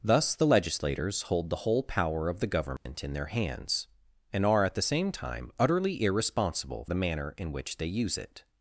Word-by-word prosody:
Thus 125 +9 +5
the 160 - +3
legislators 85 - +2
hold 85 -3 -1
the - - -2
whole 115 +4 +2
power 80 -8 -1
of 85 0 -3
the - - 0
government - - -4
in 70 0 -6
their 70 +1 -4
hands, 110 -3 -1 0.5
and 100 0 +1
are 105 -1 +6
at 95 - -1
the - - -2
same 175 +7 +2
time 60 - -8
utterly 185 0 +3
irresponsible 110 +2 0
the 90 - -2
manner 80 -5 -2
in 80 -6 -6
which 65 -2 -6
they 80 - -3
use 105 +4 0
it. - - -12
95 Hz, 195 wpm, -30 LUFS, 80-115 Hz, 0.5 s, are